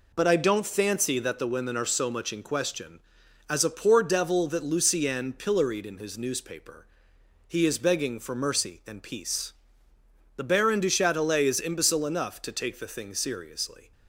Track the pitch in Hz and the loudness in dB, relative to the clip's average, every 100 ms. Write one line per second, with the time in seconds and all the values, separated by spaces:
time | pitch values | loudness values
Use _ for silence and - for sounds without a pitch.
0 | _ - 170 170 185 208 202 - 202 202 | _ 2 4 6 4 2 2 0 2 2
1 | - 131 123 123 123 127 123 120 120 - | 0 0 -2 -2 -2 -2 -2 -2 -2 0
2 | 127 117 113 107 - 147 127 - 80 82 | 0 -2 -6 -8 -4 -4 -4 -8 -14 -18
3 | _ _ _ _ - 151 160 - 202 226 | _ _ _ _ -4 0 0 2 6 6
4 | 175 185 170 180 165 - 147 165 - 175 | 6 2 4 2 2 -2 0 2 2 2
5 | 143 127 131 131 208 202 135 107 104 95 | 0 -2 -6 -6 0 2 2 0 -8 -12
6 | 104 104 123 123 - 82 - 76 - _ | -10 -6 -4 -6 -8 -16 -16 -20 -20 _
7 | _ _ _ _ _ 170 160 120 170 175 | _ _ _ _ _ 2 2 2 2 2
8 | 139 113 - 123 143 131 98 85 - 104 | 0 -4 -6 -2 0 -2 -4 -10 -16 -16
9 | - 113 85 - - _ _ _ _ _ | -12 -10 -6 -6 -6 _ _ _ _ _
10 | _ _ _ - 135 185 220 214 185 - | _ _ _ -12 0 2 4 2 2 2
11 | 180 160 156 156 143 123 165 165 156 160 | 2 2 2 4 4 2 -2 0 0 2
12 | 151 170 117 - - - 127 - 110 - | -2 -2 -4 -6 -10 -6 -6 -8 -12 -10
13 | 101 95 143 104 80 78 - - - _ | -8 -6 -4 -6 -10 -8 -8 -10 -20 _